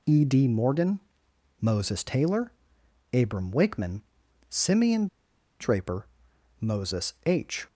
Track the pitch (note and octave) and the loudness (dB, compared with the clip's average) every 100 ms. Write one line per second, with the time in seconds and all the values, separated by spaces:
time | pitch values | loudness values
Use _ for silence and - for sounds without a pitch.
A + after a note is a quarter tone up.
0 | - D3+ C#3+ C3 C3+ A2 B2 D3 F3+ G3 | 4 4 4 4 4 2 2 2 0 -2
1 | _ _ _ _ _ _ A2+ G#2+ G2 G2 | _ _ _ _ _ _ 0 0 -2 -6
2 | - C3 D#3+ G#3 A#3+ _ _ _ _ _ | -4 -2 0 -2 -4 _ _ _ _ _
3 | _ B2 A2+ G2+ F#2 A2+ G#3 - G#2 F#2+ | _ 0 0 -2 -4 0 0 0 -6 -8
4 | _ _ _ _ _ - - G3+ A#3 A3+ | _ _ _ _ _ -6 0 2 2 0
5 | G3+ _ _ _ _ _ - G2+ - F#2 | -2 _ _ _ _ _ 0 0 0 -8
6 | - _ _ _ _ _ A2 G#2+ G2 F#2 | -8 _ _ _ _ _ -4 -4 -4 -6
7 | - _ - F3+ - - - | -6 _ -2 -2 -4 -12 -12